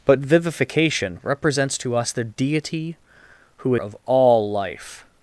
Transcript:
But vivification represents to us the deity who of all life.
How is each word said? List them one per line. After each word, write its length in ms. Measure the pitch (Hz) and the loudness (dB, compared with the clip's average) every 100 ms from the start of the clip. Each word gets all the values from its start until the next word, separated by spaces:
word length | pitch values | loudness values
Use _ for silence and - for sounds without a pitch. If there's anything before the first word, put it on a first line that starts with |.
But 140 | - 135 | 4 2
vivification 1000 | 139 170 170 - 131 151 160 - 95 85 | 4 2 2 -2 -2 0 0 0 -6 -6
represents 540 | - 139 160 139 139 - | -6 -2 -2 0 -2 -4
to 160 | 131 | -2
us 160 | 120 120 | -2 -2
the 140 | - | -6
deity 720 | 117 104 135 156 - 160 160 160 _ _ - - _ _ | -8 -4 -2 -2 -4 -8 -8 -12 _ _ -20 -20 _ _
who 180 | 131 120 | -2 -2
of 180 | 104 107 | -2 -12
all 460 | - 131 127 117 104 | 0 4 6 4 2
life. 560 | 101 95 71 - - - _ | -4 -4 -8 -16 -20 -20 _